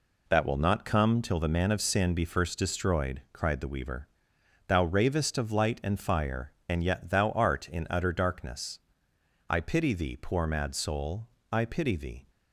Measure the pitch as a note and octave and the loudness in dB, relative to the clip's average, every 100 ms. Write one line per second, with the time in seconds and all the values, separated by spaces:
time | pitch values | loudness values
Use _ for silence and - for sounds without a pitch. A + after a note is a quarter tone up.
0 | _ _ _ D#2+ D2 C#2 D#2+ G#2+ - G#2+ | _ _ _ 2 4 2 2 2 2 4
1 | A2 A#2 A2+ E2+ D#2+ E2 F#2 G#2+ - G#2+ | 4 2 0 0 2 2 2 2 0 2
2 | F2+ E2+ E2 - F2 - F#2+ - G2 E2 | 2 2 0 0 0 0 -4 0 0 2
3 | C2+ C2+ - - E2 C#2+ C#2 C#2 C2 B1 | 0 -6 -12 -4 -2 -2 -4 -6 -6 -8
4 | - _ _ _ _ _ - F#2 F2 F#2+ | -10 _ _ _ _ _ 2 4 4 4
5 | B2 D3+ D3 - A2+ G#2+ A2 A#2+ G2 G2+ | 4 2 -2 -2 0 2 2 0 -4 -2
6 | - E2+ C#2+ B1+ B1+ _ - F2 F2 F2 | 0 0 0 -4 -10 _ -4 0 0 0
7 | E2+ G2 G#2+ A2 A2 C2+ - E2+ D#2+ F2 | 0 0 2 2 2 0 -4 -6 -2 0
8 | F2+ D#2+ F#2 - C2 A#1+ - - _ _ | 0 0 -2 -2 -10 -10 -10 -12 _ _
9 | _ _ _ _ _ E2+ - D#3+ D#3+ F2+ | _ _ _ _ _ -2 0 0 0 0
10 | D2 A#1+ - F2+ D#2+ D#2 D2 - - D2 | -4 -6 -4 -2 0 -2 -2 -4 -4 -4
11 | D2 G2 A2+ _ _ A2+ A#2 - D3 E2+ | -4 -6 -10 _ _ -2 -2 -2 -2 -2
12 | C#2+ A#1 - _ _ | -6 -12 -18 _ _